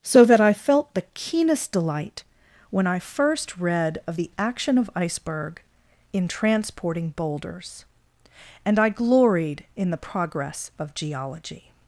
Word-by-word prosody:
So 250 Hz, -2 st, +10 dB
that 235 Hz, -2 st, +8 dB
I 210 Hz, 0 st, +7 dB
felt 285 Hz, +8 st, +1 dB
the 185 Hz, -, -2 dB
keenest 325 Hz, -3 st, 0 dB
delight 160 Hz, -6 st, -3 dB, 0.5 s
when 195 Hz, -3 st, +1 dB
I 180 Hz, 0 st, 0 dB
first 290 Hz, -, -1 dB
read 170 Hz, -2 st, -1 dB
of 165 Hz, +1 st, -6 dB
the 170 Hz, -1 st, -5 dB
action 245 Hz, +5 st, +1 dB
of 235 Hz, -5 st, 0 dB
iceberg 165 Hz, -2 st, -5 dB, 0.5 s
in 190 Hz, -3 st, -1 dB
transporting 175 Hz, -7 st, -1 dB
boulders, 160 Hz, +2 st, -8 dB, 0.8 s
and 210 Hz, +2 st, +2 dB
I 220 Hz, 0 st, +5 dB
gloried 215 Hz, -, +3 dB
in 190 Hz, -3 st, -1 dB
the 165 Hz, -, -2 dB
progress 160 Hz, -6 st, -6 dB
of 150 Hz, -1 st, -9 dB
Geology. 150 Hz, 0 st, -9 dB
180 Hz, 135 wpm, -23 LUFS, 165-225 Hz, 0.8 s, So